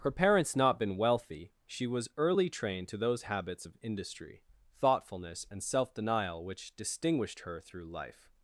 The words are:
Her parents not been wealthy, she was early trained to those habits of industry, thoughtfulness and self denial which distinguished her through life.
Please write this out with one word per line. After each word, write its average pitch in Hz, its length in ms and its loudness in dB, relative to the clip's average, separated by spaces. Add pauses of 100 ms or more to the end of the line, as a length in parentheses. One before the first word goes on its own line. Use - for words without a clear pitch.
Her 139 100 0
parents 190 440 4
not 131 240 6
been 98 180 0
wealthy, 101 540 2 (160)
she - 180 -4
was 120 320 -2
early 180 320 4
trained 92 380 -4
to 110 100 -8
those 117 260 0
habits 90 440 -4
of 85 160 -16
industry, 98 600 -8 (300)
thoughtfulness 92 760 0
and 98 100 -8
self 131 320 0
denial 104 520 -2
which - 320 -10
distinguished 135 640 -2
her 85 180 -10
through 87 240 -14
life. 80 480 -10 (120)